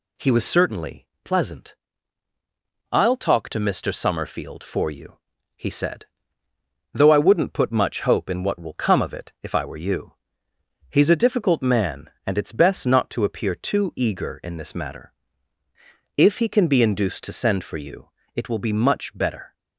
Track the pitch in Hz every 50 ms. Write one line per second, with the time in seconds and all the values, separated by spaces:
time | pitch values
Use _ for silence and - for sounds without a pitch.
0 | _ _ _ _ - 135 120 117 - - - 175 180 147 110 90 80 69 - -
1 | _ _ _ _ _ - 185 185 139 85 82 131 _ - - _ _ _ _ _
2 | _ _ _ _ _ _ _ _ _ _ _ _ _ _ _ _ _ _ - 135
3 | 185 226 262 254 - 170 139 113 - - - 117 104 104 95 - - 101 90 -
4 | - 101 87 80 78 - - - 76 76 69 - - - - 104 87 78 76 73
5 | 76 76 - _ _ _ _ _ _ _ _ _ - - - - - 82 - -
6 | - _ _ _ _ _ _ _ _ _ _ _ _ _ _ _ _ _ - 117
7 | 147 151 156 147 147 180 202 180 135 - _ - 131 - 113 110 98 85 - -
8 | - 131 117 92 - - 90 90 92 98 - - 85 82 - - - - 190 143
9 | 92 71 76 - - - _ _ - - - 80 71 69 78 78 82 95 95 76
10 | - - _ _ _ _ _ _ _ _ _ _ _ _ _ _ _ _ - 143
11 | 147 147 170 156 233 247 - 233 - 190 170 139 127 127 127 117 101 82 69 69
12 | 67 - _ _ _ 95 95 104 - - - 110 165 185 190 - - 123 131 127
13 | - _ - 123 107 98 - - 117 98 87 _ - - - 104 101 - _ -
14 | 127 113 98 - 85 71 69 73 - 87 85 80 76 - - 90 78 69 69 65
15 | 60 _ _ _ _ _ _ _ _ _ _ _ _ _ _ _ _ _ _ _
16 | _ _ _ - 156 208 - - 233 214 - 214 180 147 139 123 117 110 101 87
17 | 104 92 - - - - 95 - - 117 101 95 - - - 78 73 73 - 60
18 | - _ _ _ _ _ _ - 117 - 117 107 95 110 104 107 117 135 139 -
19 | - - _ 90 95 82 73 73 - - _ _ _ _ _